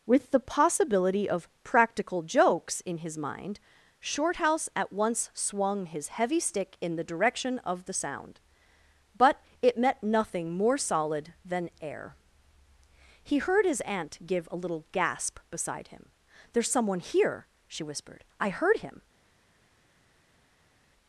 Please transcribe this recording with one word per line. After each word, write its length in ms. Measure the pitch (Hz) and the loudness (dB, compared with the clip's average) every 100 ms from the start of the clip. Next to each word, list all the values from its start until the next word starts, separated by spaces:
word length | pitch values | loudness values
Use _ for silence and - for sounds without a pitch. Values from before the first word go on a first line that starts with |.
With 260 | - 262 - | 4 2 4
the 80 | 269 | 0
possibility 880 | - - 330 - 339 202 185 196 202 | 2 2 4 4 2 4 2 0 -2
of 200 | 175 - _ | -4 -6 _
practical 600 | - 247 226 - - 185 | 2 4 4 0 -4 -4
jokes 580 | 160 262 349 170 - - | 0 4 6 4 -2 -8
in 180 | - 170 | -6 -8
his 180 | 165 156 | -8 -6
mind, 420 | 139 107 185 202 _ _ _ _ | -8 -8 -10 -12 _ _ _ _
Shorthouse 640 | - - 320 339 320 320 - | -6 -2 -2 2 0 0 -2
at 160 | - 190 | -4 -4
once 380 | 190 220 233 - | 0 0 0 -4
swung 500 | - - 202 196 202 | -4 -4 0 -2 -2
his 220 | 175 160 147 | -4 -8 -8
heavy 320 | - 233 320 | -2 0 0
stick 360 | - 202 185 - | 0 -4 -6 -6
in 140 | 175 | -4
the 80 | 165 | -4
direction 560 | 165 165 226 - 254 254 | -6 2 0 2 -6 -4
of 260 | - 185 | -4 -6
the 80 | 185 | -6
sound; 460 | 185 147 120 85 - _ _ _ _ _ _ _ | -6 -6 -8 -12 -20 _ _ _ _ _ _ _
but 240 | - 254 - _ _ | 4 4 4 _ _
it 160 | 247 226 | 2 4
met 240 | 254 262 | 0 2
nothing 520 | 208 220 208 180 165 | 0 0 0 -4 -4
more 220 | 175 220 | 0 2
solid 600 | 285 - 165 151 151 156 - | 2 0 0 0 -4 -6 -20
than 240 | 185 180 170 _ | -6 -4 -4 _
air. 340 | 156 113 101 - _ _ _ _ _ _ _ - - - | -12 -10 -14 -18 _ _ _ _ _ _ _ -20 -20 -20
He 140 | - 285 | -2 -2
heard 260 | 359 381 | 2 2
his 160 | 370 285 | 2 0
aunt 360 | - 196 151 - | -4 -6 -6 -12
give 240 | 170 185 165 | -4 -4 -2
a 60 | |
little 320 | 170 175 160 - | -8 -4 -6 -4
gasp 460 | 190 165 123 - - _ | -2 0 -2 -8 -10 _
beside 380 | 160 - - - | -8 -6 -8 -12
him. 200 | - - _ _ - - | -20 -20 _ _ -20 -4
"There's 180 | 240 226 | -2 0
someone 280 | 254 214 185 | 0 0 -2
here," 460 | - 349 220 120 - _ _ | 0 2 2 -2 -14 _ _
she 160 | - | -10
whispered; 420 | 151 143 - - - _ | -8 -10 -12 -20 -20 _
"I 100 | 208 | -4
heard 280 | 170 339 453 | 0 2 2
him." 260 | - - _ _ _ _ _ _ _ _ _ _ _ _ _ _ _ _ _ _ _ _ | -2 -16 _ _ _ _ _ _ _ _ _ _ _ _ _ _ _ _ _ _ _ _